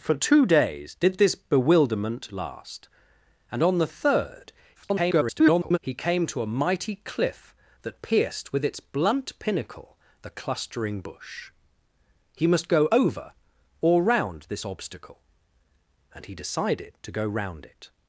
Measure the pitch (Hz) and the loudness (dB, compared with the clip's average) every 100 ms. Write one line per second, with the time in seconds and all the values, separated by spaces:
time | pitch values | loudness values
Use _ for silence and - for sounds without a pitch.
0 | - 139 - 294 226 160 110 73 73 - | -2 -2 4 4 6 4 4 -4 -14 0
1 | 185 185 202 - _ 135 127 175 135 104 | 0 4 2 2 _ 2 6 6 4 0
2 | 107 120 - 98 80 62 - - _ _ | -4 -6 -10 -8 -8 -10 -18 -20 _ _
3 | _ _ _ _ _ 120 170 180 156 - | _ _ _ _ _ 0 2 2 -2 0
4 | 294 220 - - - _ _ _ - 196 | 2 2 -2 -12 -20 _ _ _ -4 0
5 | 175 175 120 - 320 170 - 170 - 123 | 2 2 2 4 4 4 2 -2 -2 -4
6 | 175 180 170 - 107 120 151 185 - 202 | -2 0 0 -2 -2 0 0 -2 -4 -10
7 | - - 180 - - _ _ _ 113 - | -10 -2 -2 -4 -20 _ _ _ -12 -12
8 | - 220 117 - - 139 131 - _ 135 | 0 2 2 -4 -6 -4 -4 -6 _ -2
9 | 180 269 254 - - 185 - - - _ | 0 0 -4 -6 -2 -2 -4 -14 -18 _
10 | _ _ - - - 127 - 123 107 104 | _ _ -16 -10 -6 -6 -6 -4 -4 -4
11 | 87 - - - - _ _ _ _ _ | -8 -12 -16 -16 -16 _ _ _ _ _
12 | _ _ _ - 165 170 - 160 156 240 | _ _ _ -2 2 2 2 2 4 4
13 | 208 95 - _ _ _ _ _ 165 175 | 2 -2 -12 _ _ _ _ _ 2 4
14 | 185 240 110 80 - 101 104 95 - 90 | 4 0 -2 -6 -10 -8 -8 -10 -12 -14
15 | - - _ _ _ _ _ _ _ _ | -16 -20 _ _ _ _ _ _ _ _
16 | _ - - 90 - - 208 156 - _ | _ -18 -12 -10 -6 -2 0 -2 -4 _
17 | - 104 107 107 98 82 - _ - _ | -8 -4 -2 -2 -4 -8 -16 _ -20 _